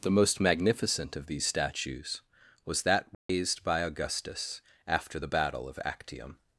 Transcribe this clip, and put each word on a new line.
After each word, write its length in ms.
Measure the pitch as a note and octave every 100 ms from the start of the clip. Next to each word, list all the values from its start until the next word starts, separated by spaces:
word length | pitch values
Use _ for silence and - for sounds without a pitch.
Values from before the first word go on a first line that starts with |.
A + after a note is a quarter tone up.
The 100 | F#2+
most 280 | G2 G2+ -
magnificent 760 | F#2+ E2+ G2 A#2 - - D2+
of 120 | - C#2+
these 180 | D2
statues, 760 | - D#2 C#2+ - - B1+ - - _ _ - _
was 200 | - E2
that 240 | F2+ F#2+ -
raised 520 | - - F#2 F#2 -
by 180 | - E2
Augustus 800 | E2+ D2+ D2 - - - - - _ _ -
after 320 | E2 - D#2+
the 100 |
battle 440 | C#2+ E2 D2 B1+ C2
of 100 | C2+
Actium. 520 | - - - B1+ C2 D2+ _